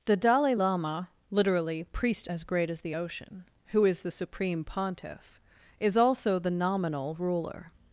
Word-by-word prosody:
The 210 -2 +5
Dalai 250 +6 +5
Lama 180 -4 0 0.2
(literally, 180 -6 +1
priest 225 +2 -2
as 170 -2 -5
great 175 -1 0
as 165 -1 -7
the 165 -2 -6
ocean), 175 +3 -8 0.2
who 215 -1 +4
is 190 -1 +3
the 175 - -4
supreme 175 -1 -4
pontiff, 190 +1 -7 0.4
is 210 0 +1
also 235 -5 +4
the 180 0 -1
nominal 175 -5 -1
ruler. 175 -1 -4
180 Hz, 150 wpm, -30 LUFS, 170-200 Hz, 0.4 s, The